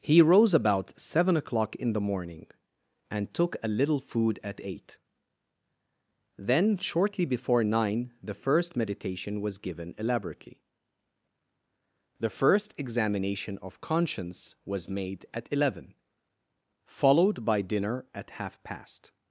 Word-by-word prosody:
He 155 +3 +7
rose 190 +7 +8
about 105 - +2
seven 175 +1 +3
o'clock 110 -7 -1
in 120 -2 -1
the 105 - -1
morning, 90 -5 -4 0.6
and 105 -2 -3
took 175 0 +1
a 115 - -3
little 140 +7 +2
food 115 -4 -1
at 100 -1 -8
eight; - - -10 1.4
then 160 - +3
shortly 195 +1 0
before 125 -4 +1
nine 110 +2 0
the - - -6
first 170 +6 +1
meditation 100 -2 -3
was 100 -2 -4
given 85 -2 -8
elaborately. 115 -2 -4 1.6
The 115 -1 -1
first 205 - +3
examination 105 -6 -2
of 95 0 -13
conscience 140 - -2
was 100 -3 -4
made 95 -1 -6
at - - -7
eleven; - - 0 0.9
followed 150 - +3
by 110 -3 +3
dinner 105 +6 -3
at - - -12
half - - -7
past. - - -11
115 Hz, 125 wpm, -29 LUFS, 100-150 Hz, 1.6 s, rose